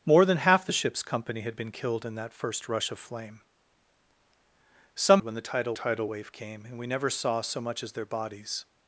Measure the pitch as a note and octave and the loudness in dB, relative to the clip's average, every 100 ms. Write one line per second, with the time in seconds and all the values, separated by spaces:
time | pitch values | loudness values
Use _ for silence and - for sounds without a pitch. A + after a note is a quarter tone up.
0 | - D#3 F#3+ F3 F#3 F#3 - - A#2+ - | 8 8 8 6 6 6 4 -2 -2 -4
1 | - A#2+ A2+ A2+ A2 A2 A2+ - B2+ A#2 | -4 -6 -4 -6 -8 -8 -10 -6 -4 -4
2 | A#2+ A2 A2+ - A#2+ G#2+ - A2 - G#2+ | -4 -8 -10 -8 -6 -6 -4 -2 -2 -8
3 | - A#2 A2 G#2+ _ _ _ _ _ _ | -12 -12 -12 -18 _ _ _ _ _ _
4 | _ _ _ _ _ _ _ _ _ - | _ _ _ _ _ _ _ _ _ -2
5 | - G3 A2+ A2+ - B2+ A#2+ A2+ B2 A2 | 6 6 6 -8 -4 -4 -2 -4 -2 -2
6 | G#2+ G#2+ G#2 - G#2+ G#2+ A2 A#2+ A#2+ C3 | -2 -4 -10 -14 -14 -12 -14 -10 -6 -2
7 | C#3 - C3 A2+ A2 C3+ A#2 A2+ A#2 - | -2 0 -2 -2 -2 -6 -6 -6 -8 -8
8 | G#2 A2+ A2 G#2 G#2+ - - _ | -6 -6 -6 -10 -10 -12 -12 _